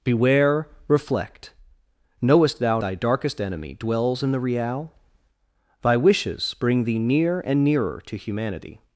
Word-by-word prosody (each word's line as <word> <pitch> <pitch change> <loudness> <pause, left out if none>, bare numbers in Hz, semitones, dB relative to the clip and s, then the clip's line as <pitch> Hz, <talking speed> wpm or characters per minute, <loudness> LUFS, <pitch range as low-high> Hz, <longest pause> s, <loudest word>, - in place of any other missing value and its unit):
"Beware, 140 +5 +3 0.2
reflect! 150 0 -2 0.7
Knowest 150 +4 +5
thou 115 -2 +1
thy 95 -3 -3
darkest 125 - -2
enemy 80 -8 -7
dwells 115 - -2
in 135 - 0
the 130 -1 -1
Real? 125 +5 -4 0.9
Thy 120 0 +4
wishes 195 +11 +2
bring 125 -1 +2
thee 115 -1 -1
near 155 +10 +1
and 140 -2 +1
nearer 145 0 0
to 110 - -9
humanity." 105 0 -8
125 Hz, 135 wpm, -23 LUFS, 115-145 Hz, 0.9 s, Knowest